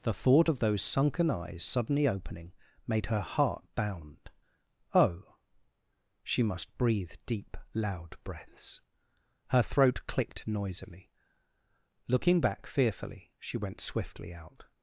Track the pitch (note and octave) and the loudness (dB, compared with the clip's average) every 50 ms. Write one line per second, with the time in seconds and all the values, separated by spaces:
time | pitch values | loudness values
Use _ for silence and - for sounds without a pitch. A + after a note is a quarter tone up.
0 | - B2 G#2 - - C3 B2+ D#3 D#3+ - D3 B2 A#2 G#2+ G#2 G2+ - - - C3+ | -2 -4 -4 0 4 6 6 6 6 4 2 2 0 2 2 2 0 0 2 2
1 | C#3 D3 - - E3+ D#3+ A#2 F2 E2 E2+ - E2+ - - - B2+ A2+ A#2+ C#3+ D3 | 2 2 2 2 0 0 0 -2 -6 -8 -6 -4 -4 0 0 0 0 0 0 2
2 | D3 B2+ G2 F#2+ - - F#2 E2+ E2 F2+ - _ - _ _ _ _ - A2 A2 | 2 2 0 0 -4 -6 -6 -6 -10 -14 -18 _ -20 _ _ _ _ 0 0 0
3 | G#2+ - A2+ G#2 F2+ - - - C#3+ A#2+ E2+ - _ _ _ - G#2+ G#2 G2 E2+ | 2 0 0 -2 -2 -2 0 2 2 2 0 -4 _ _ _ -2 -2 -2 -4 -6
4 | D#2 D2+ C#2 _ _ - _ _ _ _ _ _ _ _ _ _ _ _ - F#3+ | -10 -14 -18 _ _ -20 _ _ _ _ _ _ _ _ _ _ _ _ 4 4
5 | D3 G2 F2 E2+ - - - _ _ _ _ - _ _ _ _ _ _ _ _ | 4 4 2 -6 -14 -20 -20 _ _ _ _ -20 _ _ _ _ _ _ _ _
6 | _ _ _ _ _ - - - A#2 G#2+ F#2 E2+ - - _ - B2+ A#2+ A2+ G2+ | _ _ _ _ _ -4 0 0 2 0 0 -2 -4 -6 _ 0 2 2 2 0
7 | F#2 - - - _ - A#2+ G2+ - _ - - - - - A2+ G#2+ G2+ F#2+ F2 | -2 -6 -10 -14 _ -4 -4 -4 -4 _ -10 -10 -10 -4 -2 -2 0 0 -2 -4
8 | E2 E2 - - _ F#2+ E2 D#2 - - - - - - - - _ _ _ _ | -8 -12 -14 -12 _ -10 -10 -10 -12 -18 -14 -10 -10 -10 -10 -12 _ _ _ _
9 | _ _ _ _ _ _ _ _ _ _ - B2+ A#2+ - - C#3+ C3+ C3 B2+ - | _ _ _ _ _ _ _ _ _ _ 2 2 2 4 4 4 4 4 4 0
10 | - - - - A#2 - - - - A2 G#2+ G2+ G2+ G2 F2+ - - - E2+ F#2 | -8 -4 -2 -2 -2 -2 -6 -8 -4 -2 -2 -2 -2 -2 -4 -6 -6 -8 -14 -18
11 | - _ _ _ _ _ _ _ _ _ _ _ _ _ _ _ _ _ _ _ | -18 _ _ _ _ _ _ _ _ _ _ _ _ _ _ _ _ _ _ _
12 | _ - B2 B2 - F3+ F3+ F3 C#3 G3 G3 - - - - - B2+ A2+ - - | _ 0 0 4 4 4 4 6 4 2 0 -2 -12 -4 0 2 2 2 2 -2
13 | - G2+ F#2+ F#2+ - _ _ _ - - - A2+ G#2 G2 - - - - - A2+ | -8 -10 -10 -12 -16 _ _ _ -10 -6 -4 -4 -4 -4 -4 -4 -4 -2 0 -2
14 | G2+ - - - F#2 F#2 F2 F2 D#2+ D#2+ _ _ - _ _ _ | -4 -4 -8 -12 -10 -10 -10 -12 -14 -16 _ _ -20 _ _ _